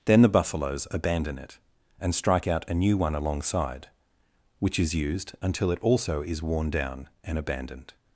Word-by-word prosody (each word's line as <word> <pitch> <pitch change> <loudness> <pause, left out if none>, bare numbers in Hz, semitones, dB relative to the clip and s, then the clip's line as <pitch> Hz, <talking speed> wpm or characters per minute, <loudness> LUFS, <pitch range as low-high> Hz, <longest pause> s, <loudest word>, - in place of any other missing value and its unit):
Then 110 +2 +10
the 120 - +9
buffaloes 70 -7 +1
abandon 80 -5 -2
it 65 - -16 0.4
and 90 -2 -1
strike 90 0 +2
out 85 -1 -1
a - - -2
new 100 +4 +3
one 85 -5 0
alongside, 75 -1 -3 0.7
which 95 -1 0
is 85 -2 +1
used 80 +5 -3
until 95 0 0
it 85 - -1
also 115 -11 +2
is 80 0 -5
worn 80 -1 -2
down 65 -4 -4 0.2
and 80 - -4
abandoned. 65 -4 -7
80 Hz, 170 wpm, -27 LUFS, 75-90 Hz, 0.7 s, Then